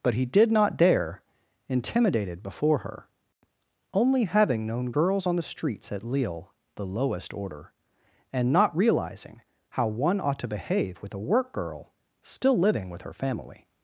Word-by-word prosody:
But 125 - +2
he 130 +2 +1
did 210 - +5
not 210 -2 +3
dare, 175 +2 +3 0.5
intimidated 125 - 0
before 145 +10 0
her, - - -11 0.9
only 250 +5 +3
having 195 - +3
known 120 +3 -3
girls 180 +8 +1
on 175 -1 +1
the 175 - 0
streets 150 -7 -5
at 100 0 -5
Lille 115 -9 -3 0.2
the 100 - -6
lowest 105 0 -3
order, 95 -8 -9 0.6
and 125 0 +1
not - - +5
realizing - - 0 0.3
how 120 - 0
one 150 - 0
ought 140 -4 -1
to 120 - -5
behave 95 -2 -2
with 100 0 -11
a - - -6
work 245 - 0
girl - - -7 0.3
still 265 -2 +2
living 170 - +2
with 85 - -11
her - - -10
family. 135 -4 -6
130 Hz, 160 wpm, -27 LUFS, -, 0.9 s, did